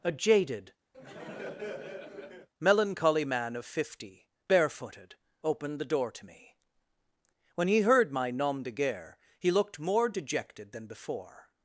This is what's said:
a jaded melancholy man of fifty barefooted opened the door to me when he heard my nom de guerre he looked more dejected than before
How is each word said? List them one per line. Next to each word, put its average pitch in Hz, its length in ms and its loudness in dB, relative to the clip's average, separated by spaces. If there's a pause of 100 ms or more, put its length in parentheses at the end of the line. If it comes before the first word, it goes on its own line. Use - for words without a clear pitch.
a 175 80 2
jaded 143 600 2 (1900)
melancholy 175 640 4
man 120 320 -4
of 120 80 -6
fifty - 640 -8 (180)
barefooted 139 680 2 (260)
opened 147 380 -2
the 147 60 -4
door 127 260 0
to - 140 -18
me - 320 -20 (960)
when 175 140 0
he 214 140 4
heard 226 280 6
my 127 220 0
nom 139 320 0
de 127 80 -6
guerre 107 460 -4 (200)
he 180 140 2
looked 202 260 0
more 208 300 0
dejected 127 640 -6
than 113 140 -10
before 101 680 -10 (120)